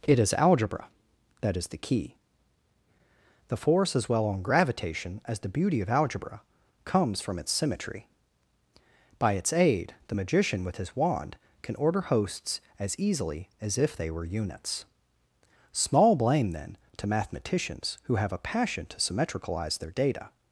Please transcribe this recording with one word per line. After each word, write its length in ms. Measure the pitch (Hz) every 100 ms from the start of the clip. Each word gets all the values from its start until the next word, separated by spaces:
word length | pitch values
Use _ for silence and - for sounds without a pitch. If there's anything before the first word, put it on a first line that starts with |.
It 140 | - 127
is 160 | 104
algebra, 540 | - 165 156 104 - - _ _ _ _ _
that 140 | 107
is 120 | 90 -
the 100 | -
key. 400 | - 120 - _ _ _ _ _ _ _ _ _ _ _ _ _ _
The 80 | 113
force 380 | - 170 190
as 140 | 131 -
well 160 | 113
ON 160 | 107 98
GRAVITATION 800 | 90 143 160 - 87 80 87 98
as 140 | - 110
the 100 | 95
beauty 320 | 135 196 135
of 80 | 95
algebra 520 | 127 151 - - 110 _ _ _ _
comes 360 | - 185 143 95
from 160 | - 87
its 140 | -
symmetry. 560 | - 151 90 - - - _ _ _ _ _ _ _ _ _ _ _
By 140 | 113
its 200 | 98 -
aid, 400 | 170 180 98 87 - -
the 80 |
magician 500 | 104 90 175 202 98
with 140 | 90 -
his 200 | 92 -
wand 420 | 170 139 - - _ _
can 120 | - -
order 260 | 147 190
hosts 600 | - 120 101 - - - _ _
as 200 | 101 -
easily 500 | 208 165 82 76 98 _
as 180 | 107 123
if 180 | 143 -
they 160 | 80
were 140 | 82 85
units. 600 | 104 98 - - - - _ _ _ _ _ _ _ _
Small 440 | - - 139 220 170
blame, 360 | 117 151 104
then, 260 | 80 69 - _ -
to 100 | 101
mathematicians 880 | 107 - - - 180 - - - -
who 120 | - 113
have 160 | 104
a 60 | 90
passion 480 | - 226 240 - -
to 100 | -
symmetricalize 840 | - 95 160 - - 82 78 -
their 120 | 82
data. 380 | 104 139 - - _ _